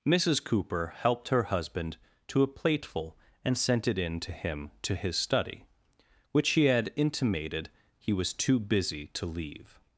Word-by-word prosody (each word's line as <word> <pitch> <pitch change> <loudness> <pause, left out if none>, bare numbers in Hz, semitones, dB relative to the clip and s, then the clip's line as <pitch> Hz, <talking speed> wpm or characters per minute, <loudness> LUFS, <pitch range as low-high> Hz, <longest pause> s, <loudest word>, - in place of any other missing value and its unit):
Missus 165 -2 +5
Cooper 85 -6 -2
helped 120 +1 +1
her 125 -3 +4
husband 85 -4 -3 0.3
to 135 - +3
a 135 - +6
plateful, 135 - -2 0.3
and 130 -1 +1
sent 125 -2 +2
it 110 -6 +2
in 85 -2 -2
to 95 - -6
him 75 -3 -6
to - - -1
his - - -2
study, - - 0 0.7
which 150 +1 +4
he 155 -2 +6
had 120 -5 +4
intimated 105 - 0 0.3
he 105 - -1
was 90 -2 0
too 130 -2 +3
busy 95 -8 -1
to - - -5
leave. 80 -3 -9
105 Hz, 160 wpm, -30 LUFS, 85-130 Hz, 0.7 s, a